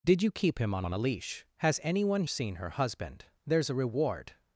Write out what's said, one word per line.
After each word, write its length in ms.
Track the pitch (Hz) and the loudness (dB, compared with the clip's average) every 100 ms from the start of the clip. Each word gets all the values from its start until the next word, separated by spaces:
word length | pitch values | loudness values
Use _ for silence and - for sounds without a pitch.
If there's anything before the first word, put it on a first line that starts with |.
Did 200 | - 180 | 4 4
you 80 | 214 | 4
keep 280 | - 180 - | 2 0 2
him 140 | 110 | 0
on 120 | 95 | 0
on 120 | 90 | 0
a 60 | 95 | 0
leash? 500 | 127 104 - - - _ | 0 -2 -6 -12 -16 _
Has 240 | 160 147 | 0 0
anyone 420 | 156 190 202 202 | 0 0 2 0
seen 300 | 160 - 113 | 0 -2 -4
her 160 | 85 87 | -4 -6
husband? 540 | 104 127 - 78 - - _ | -2 -2 -2 -10 -10 -20 _
There's 240 | - 160 147 | 0 0 2
a 60 | |
reward." 580 | 131 127 117 147 90 - - _ | 0 0 0 0 -2 -10 -20 _